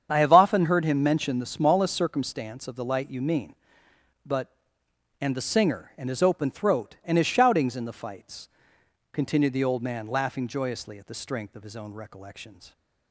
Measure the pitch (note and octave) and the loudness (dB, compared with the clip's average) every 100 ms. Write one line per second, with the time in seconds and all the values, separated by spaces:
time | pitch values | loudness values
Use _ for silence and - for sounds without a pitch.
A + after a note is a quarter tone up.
0 | - D3+ D3 E3+ G3 G3+ E3 F3 D#3 C#3+ | 0 2 8 8 8 2 2 2 2 2
1 | C#3+ D#3 - B2+ A#2+ - D3+ F#3 F#3+ - | 2 0 0 -4 -4 0 2 4 2 0
2 | E3+ C#3+ B2+ - A2 B2 - B2 B2 C3 | -2 -2 -6 -8 -12 -12 -12 -8 -4 -4
3 | C#3+ C3 C#3 D#3+ F2+ - _ _ _ _ | -4 -4 -2 -2 -4 -18 _ _ _ _
4 | _ _ C3+ C3+ B2+ _ _ _ _ _ | _ _ -6 -4 -4 _ _ _ _ _
5 | _ _ C#3 C3 - A3 G3 G2 - - | _ _ -4 -4 0 2 2 0 -10 -10
6 | B2+ C3 F#3 F3 C#3 - G#3 C#3 G#2 - | -8 2 2 2 -4 -2 0 0 -2 -16
7 | - E3 D#3 - B3+ F#3+ B2+ A#2+ A#2 - | 0 0 2 4 4 4 0 -2 -10 -10
8 | A2+ G2 - - - _ _ _ _ _ | -12 -12 -18 -20 -20 _ _ _ _ _
9 | _ - C3+ D3+ C#3+ C3 C3 B2+ B2 A#2+ | _ -6 0 2 2 2 0 -2 -4 -6
10 | G#2+ C3 C3+ C#3+ A#2+ C#3+ C3 A#2 - G#2 | -4 -2 -2 -4 -6 -4 -4 -6 -12 -16
11 | - A2+ - B2+ G#2 A#2 G#2 A2 G#2 G#2 | -14 -14 -8 -8 -8 -14 -14 -14 -12 -14
12 | G#2+ F#2+ G2 - A2+ F#2+ - _ _ _ | -16 -18 -18 -18 -20 -20 -20 _ _ _
13 | _ | _